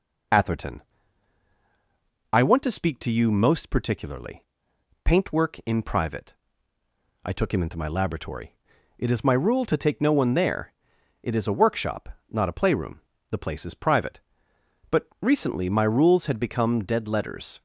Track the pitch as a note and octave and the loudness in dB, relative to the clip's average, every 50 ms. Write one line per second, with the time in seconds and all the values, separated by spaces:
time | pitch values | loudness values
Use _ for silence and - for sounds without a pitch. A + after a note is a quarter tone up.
0 | _ _ _ _ _ _ A2 G#2 G2 - E2+ D2+ - C#2+ A1+ A1+ _ _ _ _ | _ _ _ _ _ _ 2 2 4 2 -4 -6 -6 -12 -12 -12 _ _ _ _
1 | _ _ _ _ _ _ _ _ _ _ _ _ _ _ _ _ _ _ _ _ | _ _ _ _ _ _ _ _ _ _ _ _ _ _ _ _ _ _ _ _
2 | _ _ _ _ _ _ - - B2+ D3 A#3 C4+ - C4 - - - E3+ C3+ _ | _ _ _ _ _ _ 2 2 6 6 4 2 2 -2 -4 0 -2 -2 -2 _
3 | - B2 A2+ A2+ A#2 A2+ G#2+ G2+ G#2+ C3 E3 - - - - C3 - - G#2+ - | -4 -2 0 2 2 2 4 4 4 4 2 2 -2 -2 -2 -2 0 -2 -6 -4
4 | - C#2+ C#2+ B1+ A1+ - - - _ _ _ _ _ _ _ _ _ _ _ _ | -6 -10 -10 -10 -12 -12 -14 -16 _ _ _ _ _ _ _ _ _ _ _ _
5 | _ - D#3+ F#3+ F#3+ - - D#3+ D#3+ D#3+ - - _ - A2+ A2+ G#2+ - - F#2+ | _ 4 4 4 2 2 0 0 0 0 -2 -10 _ -2 -2 -2 -2 0 -2 0
6 | E2 D#2+ C#2+ - - - _ _ _ _ _ _ _ _ _ _ _ _ _ _ | 0 -2 -4 -8 -12 -14 _ _ _ _ _ _ _ _ _ _ _ _ _ _
7 | _ _ _ _ _ - F#2 - A2 - - F#2+ F2 D#2+ - E2 D#2 D2+ D#2+ F2+ | _ _ _ _ _ -6 -2 -2 -2 0 0 -2 -2 -2 -4 -6 -6 -4 -2 -2
8 | F#2+ F2 D#2+ D2+ - - C#2 A#1+ A1 - _ _ _ _ _ _ _ _ _ - | -2 -2 -4 -6 -8 -10 -10 -12 -12 -14 _ _ _ _ _ _ _ _ _ -6
9 | - A#2 B2 A2+ - C#3 B2+ C3 D3 G#3 B3 C4 B3+ - D#3+ C#3+ - D3+ C3 _ | -2 -2 -2 0 2 2 2 2 2 2 0 0 0 -2 -2 0 0 -2 0 _
10 | D3 D3+ D3+ C#3+ C3 B2 B2 E3 F#3 A2+ B1 - - - _ _ _ _ _ _ | 0 2 2 4 2 2 2 2 0 0 -2 -4 -8 -14 _ _ _ _ _ _
11 | _ _ _ _ - A#2+ A2 A2+ G2 A2+ G2+ C3 G#3+ A3 - - - C#2+ G#1 - | _ _ _ _ -6 -2 -2 -2 0 -2 2 4 2 2 2 -2 -6 -6 -6 -8
12 | _ - - _ _ _ - A2 G2+ F2 - - - F#3+ D3+ F#2 D2 - - - | _ -16 -20 _ _ _ -2 -2 -2 -2 -2 0 0 2 2 0 -2 -8 -10 -16
13 | _ _ _ _ _ _ - G#2 - - D#2 - - F2 - _ - D#3 D3+ B2 | _ _ _ _ _ _ -8 -6 -6 -6 -6 -6 -8 -10 -10 _ -2 0 0 0
14 | E2 - - - _ _ _ _ _ _ _ _ _ _ _ _ _ _ - D#3+ | 0 -4 -10 -12 _ _ _ _ _ _ _ _ _ _ _ _ _ _ 0 0
15 | - _ _ _ - A#3 C#4+ - - - - E2+ F2+ F#2 G2+ G#2+ G#2+ A2 A2 B2+ | 0 _ _ _ 0 0 0 2 0 -4 -2 -2 -2 0 2 2 2 2 4 4
16 | D#3 F3 F3+ F3+ - - B2+ G#2+ B2 A#2 - B2 A#2 A2+ A#2+ A#2 G2+ - A#2 A#2 | 4 4 4 4 2 -2 -2 -2 -4 -4 -2 0 0 0 0 -2 -2 -2 -4 -4
17 | A2 G#2 A2 G#2+ G2+ - - - - - - - | -2 -2 -4 -2 -2 -4 -10 -10 -10 -12 -10 -12